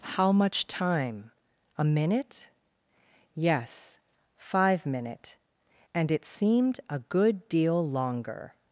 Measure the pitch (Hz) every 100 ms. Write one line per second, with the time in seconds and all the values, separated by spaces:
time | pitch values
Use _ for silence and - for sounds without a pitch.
0 | - - 190 196 196 - - - 180 170
1 | 127 107 107 _ _ _ _ - 151 151
2 | 156 226 285 - - _ _ _ _ _
3 | _ _ _ - 165 147 117 - - -
4 | _ _ _ _ - 190 190 185 147 131
5 | 120 - - - _ _ _ _ _ 170
6 | 160 156 - - 208 240 254 254 - 143
7 | - 180 214 202 _ 165 160 170 160 131
8 | 127 123 113 - - _ _